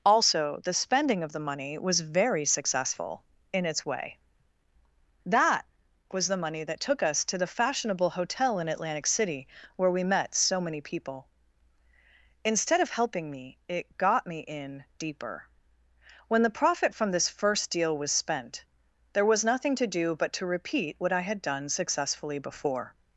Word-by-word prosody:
Also 195 -8 +6
the 180 - -2
spending 255 - +3
of 160 -2 -6
the 155 -1 -7
money 140 +1 -6
was 185 +1 +3
very 170 +3 +1
successful, 135 -2 +1 0.3
in 185 -3 0
its 155 - -2
way. - - -6 1.1
That - - +5 0.5
was 190 -1 +1
the 190 -2 -2
money 155 0 -4
that 160 0 -6
took 285 +2 0
us 150 -1 +3
to 190 - -2
the 180 -1 -2
fashionable 225 -8 +1
hotel 190 +8 -1
in 165 -2 -3
Atlantic 155 -2 -4
City 155 - +1 0.3
where 185 -1 +3
we 180 0 0
met 190 +1 +1
so 190 -1 +4
many 160 -4 -5
people. 135 -3 -9 1.2
Instead 220 - +4
of 345 - +1
helping 185 -10 -2
me, 130 -1 -14
it 175 0 -6
got 190 0 +3
me 165 -3 -8
in 140 -2 -11
deeper. 155 - -9 0.8
"When 225 0 +5
the 230 -3 +1
profit 330 +1 +3
from 220 -3 -1
this 175 -1 +4
first 205 0 0
deal 165 -3 0
was 145 -1 -2
spent - - -1 0.5
there 200 +1 +3
was 220 0 +5
nothing 260 +4 +1
to 250 -1 0
do 165 -4 -1
but - - -1
to 190 - -4
repeat 180 - -2
what 180 +1 -1
I 180 0 +2
had 205 +1 -4
done 140 0 -4
successfully 145 -2 -1
before. 135 -2 -5
180 Hz, 165 wpm, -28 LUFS, 150-205 Hz, 1.2 s, Also